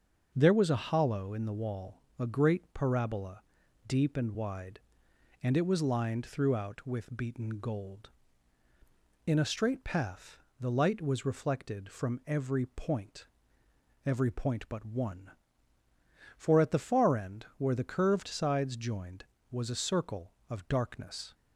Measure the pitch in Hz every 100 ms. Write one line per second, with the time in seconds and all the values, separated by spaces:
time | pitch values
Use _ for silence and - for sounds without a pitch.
0 | _ _ _ 131 156 214 175 127 - 160
1 | 143 104 95 107 110 104 110 98 95 -
2 | _ - 120 110 151 175 _ - 135 123
3 | 117 110 95 92 _ _ _ _ 104 131
4 | 143 143 117 107 104 95 92 104 _ _
5 | _ _ _ _ 127 139 175 185 147 120
6 | 113 113 117 - 139 120 101 - 135 123
7 | - 117 120 117 113 107 117 107 98 98
8 | - _ _ _ _ _ _ _ - _
9 | _ _ - 156 147 - 220 269 - 175
10 | 107 90 - - _ _ 127 123 160 220
11 | 151 131 135 - 147 135 - 101 98 -
12 | 123 123 - 151 131 135 123 - - 135
13 | 95 - - _ _ _ _ _ _ _
14 | - 123 127 - 143 113 - 110 110 117
15 | 117 90 95 - _ _ _ _ _ _
16 | _ _ - - - 160 156 127 - 254
17 | 220 120 95 104 - _ 135 123 131 -
18 | 190 196 - - 151 139 139 120 117 101
19 | 90 95 - _ _ 120 117 120 - 180
20 | - 98 87 _ _ 110 - 135 120 -
21 | 92 - - _ _